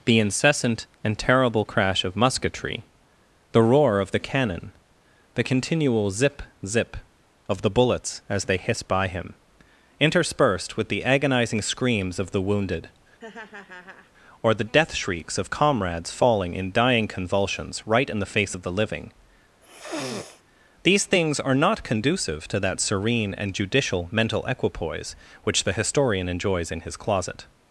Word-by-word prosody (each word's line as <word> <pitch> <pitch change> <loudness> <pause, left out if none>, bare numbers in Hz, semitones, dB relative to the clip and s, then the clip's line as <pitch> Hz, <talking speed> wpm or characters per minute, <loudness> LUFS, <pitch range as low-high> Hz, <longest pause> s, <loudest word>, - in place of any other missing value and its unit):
The 115 -2 +6
incessant 115 +2 +2 0.2
and 105 0 -1
terrible 125 -3 +3
crash 95 -1 +1
of 95 -1 -6
musketry, 130 +1 -1 0.7
the 115 - +6
roar 120 -2 +5
of 95 - -2
the - - 0
cannon, - - -3 0.6
the 120 - +1
continual 130 -3 +1
zip, 130 +9 0 0.2
zip, - - -2 0.5
of 100 -2 -3
the 110 - +2
bullets 125 +4 +1
as - - -2
they - - +1
hiss - - -3
by 95 +1 0
him, 95 +2 -10 0.6
interspersed 155 0 +2
with - - -3
the - - -2
agonizing 125 -4 +2
screams 100 -5 -1
of 95 -4 -5
the 100 - -1
wounded, 95 -3 -3 1.5
or 110 -1 +5
the 110 +1 -3
death 150 +9 +3
shrieks 85 -6 -4
of - - -4
comrades 95 - 0
falling 100 -8 +2
in 95 0 -6
dying 115 -1 +4
convulsions 95 0 -3
right - - +2
in 105 - -4
the 100 - -6
face 100 -4 +1
of 95 - -10
the 90 - -6
living, 105 +3 -4 1.7
these 195 +3 +6
things 160 -7 +2
are 135 -1 +1
not 175 +10 +3
conducive 110 - -2
to 105 - -2
that 95 -2 -2
serene 105 0 0
and 100 -3 -6
judicial 95 -3 0
mental 110 +1 0
equipoise - - -5 0.3
which - - +2
the - - -1
historian 105 -11 +1
enjoys 90 -1 -2
in 80 - -6
his - - -10
closet. - - -4
110 Hz, 145 wpm, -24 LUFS, 95-130 Hz, 1.7 s, The